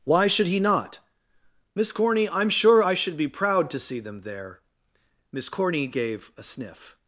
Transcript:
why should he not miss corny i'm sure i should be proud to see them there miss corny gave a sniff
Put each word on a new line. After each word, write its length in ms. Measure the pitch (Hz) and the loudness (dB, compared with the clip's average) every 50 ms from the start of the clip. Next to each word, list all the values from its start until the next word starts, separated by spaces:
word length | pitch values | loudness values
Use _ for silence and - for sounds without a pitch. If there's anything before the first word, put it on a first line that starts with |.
| _ | _
why 240 | 131 156 180 202 | 4 4 4 4
should 200 | 202 - - 208 | 4 4 2 2
he 120 | 170 190 196 | 2 2 2
not 400 | 196 208 196 143 101 - - - _ _ _ _ _ _ _ _ _ _ _ _ _ _ _ | 2 2 2 0 -2 -6 -16 -20 _ _ _ _ _ _ _ _ _ _ _ _ _ _ _
miss 160 | 196 220 - | -2 -2 -2
corny 360 | - - 214 226 226 220 214 190 | 0 0 0 2 2 0 0 0
i'm 200 | 160 190 208 214 | 0 0 0 0
sure 340 | - - 208 220 233 220 | 0 4 6 8 8 8
i 140 | 208 - 185 | 6 4 0
should 220 | - - 190 165 | 0 -2 -4 -2
be 120 | 151 151 139 | -2 -4 -4
proud 400 | - - 190 202 196 185 160 131 | -2 -4 -2 0 2 0 0 0
to 80 | 143 135 | -4 -4
see 220 | - - 131 120 | -4 -4 -6 -6
them 180 | 107 107 104 101 | -8 -10 -14 -12
there 420 | 92 107 101 98 95 95 92 _ _ _ _ _ _ _ _ _ _ _ _ _ _ _ | -12 -12 -10 -10 -12 -12 -14 _ _ _ _ _ _ _ _ _ _ _ _ _ _ _
miss 160 | - 135 123 - | -8 -6 -6 -6
corny 380 | - - 190 185 170 147 139 | -2 0 0 0 0 -2 -4
gave 440 | 127 131 131 117 113 110 101 - - _ | -2 -2 -4 -2 -2 -4 -6 -10 -16 _
a 60 | - | -8
sniff 540 | 113 - - - 120 92 82 - - - - _ _ | -8 -6 -6 -6 -10 -14 -14 -18 -20 -20 -20 _ _